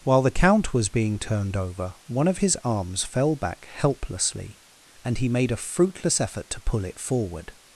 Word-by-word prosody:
While 130 0 +5
the 130 - +4
count 200 +3 +4
was 115 -6 +2
being 105 -1 0
turned 100 -2 -3
over, 90 -1 -5
one 135 +7 +1
of 190 -1 +1
his 195 -4 +5
arms 95 -5 -1
fell 140 +8 +1
back 140 - -6
helplessly - - -2 0.5
and 120 -3 -1
he 130 +2 0
made 125 +1 +2
a 115 - -1
fruitless 175 - +2
effort - - -4
to - - -4
pull 110 -5 -3
it 90 - -10
forward. 105 - -4
120 Hz, 185 wpm, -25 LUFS, 100-135 Hz, 0.5 s, While